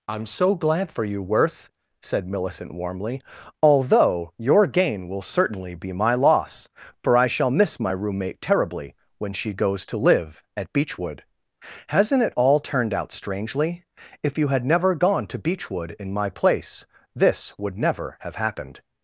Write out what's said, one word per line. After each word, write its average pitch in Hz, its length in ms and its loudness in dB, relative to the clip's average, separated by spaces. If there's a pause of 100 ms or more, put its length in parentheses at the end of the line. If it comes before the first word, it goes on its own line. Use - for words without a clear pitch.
"I'm 107 180 -6
so 185 300 -4
glad 165 340 -2
for 113 160 -4
you, 101 160 -4
Worth," 107 480 0 (320)
said 98 260 -4
Millicent 92 460 -4
warmly, 92 480 -6 (400)
"although 135 720 4
your 143 300 4
gain 120 420 0
will 95 140 -4
certainly 95 540 -2
be 90 180 -6
my 110 220 2
loss, 127 520 2 (360)
for 123 120 4
I 123 120 6
shall 127 240 0
miss 175 280 2
my 101 140 0
roommate 98 480 -4
terribly 87 560 0 (220)
when 101 160 -6
she - 180 -4
goes 98 360 0
to 120 100 -6
live 101 440 2 (140)
at 95 160 -6
Beechwood. 87 540 -4 (600)
Hasn't 226 360 2
it - 140 0
all 139 240 4
turned 117 320 -2
out 85 180 -4
strangely? 135 720 -4 (400)
If 143 140 -2
you 147 100 2
had 131 160 0
never 170 320 2
gone 156 320 2
to 107 180 -8
Beechwood 92 520 -4
in 98 160 -6
my 101 160 -2
place, - 560 -2 (300)
this - 420 0
would 101 220 -6
never 110 400 -4
have 85 160 -10
happened." 78 460 -6 (240)